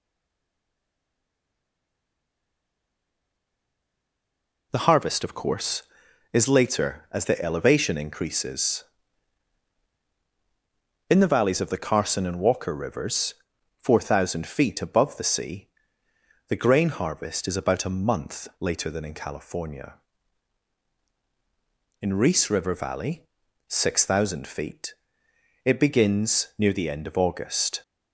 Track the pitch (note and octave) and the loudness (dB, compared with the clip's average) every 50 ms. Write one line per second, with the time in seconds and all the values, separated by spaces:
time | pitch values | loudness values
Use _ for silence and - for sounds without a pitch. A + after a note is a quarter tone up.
0 | _ _ _ _ _ _ _ _ _ _ _ _ _ _ _ _ _ _ _ _ | _ _ _ _ _ _ _ _ _ _ _ _ _ _ _ _ _ _ _ _
1 | _ _ _ _ _ _ _ _ _ _ _ _ _ _ _ _ _ _ _ _ | _ _ _ _ _ _ _ _ _ _ _ _ _ _ _ _ _ _ _ _
2 | _ _ _ _ _ _ _ _ _ _ _ _ _ _ _ _ _ _ _ _ | _ _ _ _ _ _ _ _ _ _ _ _ _ _ _ _ _ _ _ _
3 | _ _ _ _ _ _ _ _ _ _ _ _ _ _ _ _ _ _ _ _ | _ _ _ _ _ _ _ _ _ _ _ _ _ _ _ _ _ _ _ _
4 | _ _ _ _ _ _ _ _ _ _ _ _ _ _ - A#2 - - E3 C#3 | _ _ _ _ _ _ _ _ _ _ _ _ _ _ -4 2 4 6 4 4
5 | - D2+ - - - - - - - - C2 - - - - - - _ _ _ | 4 0 -4 -4 -6 -6 -8 -6 -4 -4 -4 -2 -4 -6 -6 -8 -10 _ _ _
6 | _ _ _ _ _ _ - A#2+ A2 C3+ C#3 C3 B2 A#2 - - D2 C#2 C#2 - | _ _ _ _ _ _ 0 2 2 6 6 4 4 4 0 -2 -2 -2 -4 -10
7 | - _ - G2 - - - - F2 E2 E2 E2+ - B2 D3+ C#3+ - - F2 D2+ | -16 _ -6 -4 0 0 0 0 0 -2 -2 4 6 6 6 6 4 -2 -2 -4
8 | D2+ D2+ - - F2 D#2 - - - C2 C2+ - - - - - - _ _ _ | -4 -8 -6 -6 -6 -4 -4 -4 -6 -6 -6 -4 -4 -4 -4 -6 -10 _ _ _
9 | _ _ _ _ _ _ _ _ _ _ _ _ _ _ _ _ _ _ _ _ | _ _ _ _ _ _ _ _ _ _ _ _ _ _ _ _ _ _ _ _
10 | _ _ _ _ _ _ _ _ _ _ _ _ _ _ _ _ _ _ _ _ | _ _ _ _ _ _ _ _ _ _ _ _ _ _ _ _ _ _ _ _
11 | _ _ E3 F#3+ G3 E3+ D3 B2 G#2+ G2 F#2 - G2 E2+ F#2 F2+ - - A2 G#2+ | _ _ 4 4 4 4 4 4 4 2 2 0 -2 -4 -4 -6 -2 2 2 2
12 | G#2 - - G2+ F#2+ F2+ F2 F2 F#2 A2+ B2+ - - F#2 D#2 C#2 C#2+ B1+ - - | 2 2 -2 -2 -2 -2 -4 2 2 2 2 2 -4 -6 -6 -6 -8 -8 -8 -8
13 | D2+ - - - - - - _ _ _ _ _ _ _ _ _ - - B2 G#2+ | -6 -4 -4 -4 -4 -6 -8 _ _ _ _ _ _ _ _ _ 4 4 4 4
14 | - - A2 G2 F#2 F#2 - E2+ E2 - - - D3 A2 - - F#2 - - A2 | 6 4 2 2 2 0 -2 -6 -8 -6 0 0 0 0 0 -6 -8 2 2 2
15 | C3 - - - A2 - - - B1 C2 F2 G2 - _ _ _ _ _ _ _ | 2 2 -2 -6 -4 -2 -2 -2 -4 -6 -8 -12 -12 _ _ _ _ _ _ _
16 | _ _ _ _ _ _ _ _ _ _ - - - A#2 B2+ D3 E3+ E3 - - | _ _ _ _ _ _ _ _ _ _ -4 0 4 4 4 4 4 0 0 -2
17 | F2+ D#2+ D2+ - - - - - - F#2+ F2 F#2+ - - F#2 F2 - F#2+ F#2 F#2+ | -4 -6 -6 -8 -10 -8 -8 -6 -6 -4 -4 0 2 2 2 2 0 -4 -4 -2
18 | F#2+ A#2 A2+ E2 C#2 - - - - - _ _ F#2 F2+ E2+ - - E2 D2+ D#2+ | 0 0 0 -2 -4 -8 -12 -14 -14 -16 _ _ -4 -4 -4 -2 -6 -6 -6 -6
19 | D2+ D#2 D#2 - - D2+ C#2+ C#2+ - - - F2 E2 D#2 D2 C2+ - - - _ | -8 -8 -10 -10 -10 -10 -10 -10 -12 -8 -8 -6 -6 -6 -10 -12 -14 -16 -18 _
20 | _ _ _ _ _ _ _ _ _ _ _ _ _ _ _ _ _ _ _ _ | _ _ _ _ _ _ _ _ _ _ _ _ _ _ _ _ _ _ _ _
21 | _ _ _ _ _ _ _ _ _ _ _ _ _ _ _ _ _ _ _ _ | _ _ _ _ _ _ _ _ _ _ _ _ _ _ _ _ _ _ _ _
22 | - G2+ F#2+ G2 A2+ D#3 F#3 - - - G#2+ F#2+ F2 F#2 F2 - C#2+ C2+ C2 C2+ | -4 -2 2 4 4 4 4 2 0 2 0 0 0 -2 -4 -4 -4 -6 -6 -6
23 | E2+ C3 F3 - _ _ _ _ _ _ _ _ _ _ - - - - - - | -6 -6 -6 -8 _ _ _ _ _ _ _ _ _ _ -6 -2 -2 0 2 0
24 | - - F#2+ G2+ G#2+ G2+ F#2 D2 C2+ - - - D#2 D#2 - _ - - - _ | 2 2 2 2 2 0 -2 -8 -10 -10 -6 -6 -6 -6 -8 _ -16 -16 -16 _
25 | _ _ _ _ _ _ _ _ _ _ _ _ _ B2+ C3 - D3 D3 - B2 | _ _ _ _ _ _ _ _ _ _ _ _ _ 0 2 4 2 4 6 4
26 | A2 G2+ G2+ G2+ G#2+ A2 - - - - _ - G#2+ G2+ F#2+ G2+ F2 D2+ D2 D#2 | 4 4 4 0 0 0 -2 -2 -2 -6 _ 2 2 2 2 2 -2 -2 -4 -6
27 | D#2 - - F#2 F#2 F2+ E2+ - - - - - - - - - - _ _ _ | -8 -4 0 0 0 0 0 -4 -10 -6 -4 -4 -4 -4 -6 -8 -12 _ _ _
28 | _ _ | _ _